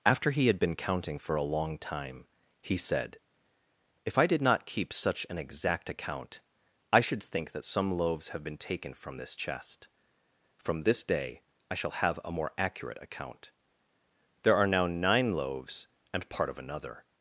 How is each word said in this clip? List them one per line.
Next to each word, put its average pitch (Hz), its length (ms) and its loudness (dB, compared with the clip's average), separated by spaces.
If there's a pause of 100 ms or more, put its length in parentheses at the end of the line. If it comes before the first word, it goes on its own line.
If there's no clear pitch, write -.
After 127 280 4
he 135 160 4
had 104 100 6
been 85 180 2
counting 85 440 -2
for - 160 -2
a 73 80 0
long 78 340 -2
time, 69 480 -8 (340)
he - 160 -2
said: 67 440 -4 (840)
"If - 140 0
I 139 80 8
did 175 160 2
not 127 240 4
keep - 280 -4
such - 340 -2
an 87 100 -8
exact 76 520 -4
account - 500 -10 (500)
I 113 120 8
should 113 200 -4
think - 300 -6
that - 140 -10
some 95 340 0
loaves 82 300 0
have 78 160 -8
been 76 140 -8
taken 82 360 -8
from 69 240 -12
this - 180 -10
chest. - 540 -10 (720)
From 80 240 -2
this 110 200 4
day 67 380 -2 (300)
I 92 40 -4
shall - 180 -4
have 85 300 0
a 85 100 -8
more 80 260 -4
accurate 90 420 -4
account. - 520 -12 (920)
There 107 140 8
are 101 100 6
now 92 200 6
nine 95 460 4
loaves 67 540 -4 (260)
and 92 160 -6
part 69 220 -2
of - 80 -10
another." 65 480 -10 (140)